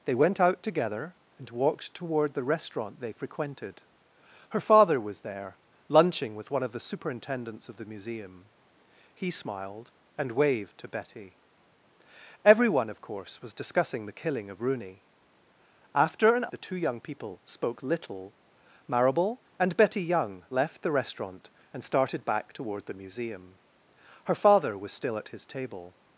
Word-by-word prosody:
They - - +1
went 190 +10 +4
out 180 0 +4
together, 150 - -3 0.2
and 130 -4 -15
walked 130 +6 -1
toward 155 -4 -1
the 140 - -3
restaurant 155 +5 -3
they - - -6
frequented. 145 -3 -8 0.7
Her - - -1
father 215 -9 +8
was 105 -4 -9
there, 100 -1 -10 0.3
lunching 155 -7 +5
with 105 +3 -12
one 135 -2 0
of 125 - -4
the 120 - -8
superintendents 120 - -7
of - - -15
the 115 - -11
museum. 105 -3 -11 0.7
He 185 -2 -4
smiled 105 - -7 0.3
and 145 -5 -3
waved 125 -9 +1
to - - -12
Betty. - - -11 1.1
Everyone, 215 - +7
of 105 - -12
course, - - -10
was - - -11
discussing 105 - -2
the 105 - -12
killing 135 -11 -4
of 100 +2 -14
Rooney. 115 -7 -4 0.9
After 220 +2 +5
an 245 0 0
the - - -11
two 185 - -8
young 130 -10 -2
people - - -11
spoke 120 - -5
little, 115 - -5 0.5
Marable 165 - +2 0.2
and 180 -1 +2
Betty 210 -2 +5
Young 150 - -1
left 130 +4 -1
the 180 - 0
restaurant 100 - -4 0.2
and - - -9
started 135 0 0
back 105 0 -2
toward 100 -2 -8
the - - -8
museum. 95 -1 -10 0.7
Her - - +1
father 200 - +6
was 100 0 -9
still 110 - -3
at - - -11
his - - -12
table. 95 -10 -10
125 Hz, 155 wpm, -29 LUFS, 105-165 Hz, 1.1 s, father